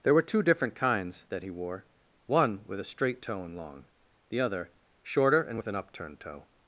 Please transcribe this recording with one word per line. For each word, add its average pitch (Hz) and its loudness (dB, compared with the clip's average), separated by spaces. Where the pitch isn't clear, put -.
There 143 6
were 160 6
two 214 2
different 160 2
kinds 101 0
that 90 -6
he 95 -8
wore; 87 -6
one 120 2
with 98 -6
a 101 -8
straight 127 -2
toe 98 -6
and 85 -10
long; 71 -14
the 117 -2
other 98 -2
shorter 139 4
and 113 -6
with 113 -6
an 101 -4
upturned 80 -10
toe. 73 -14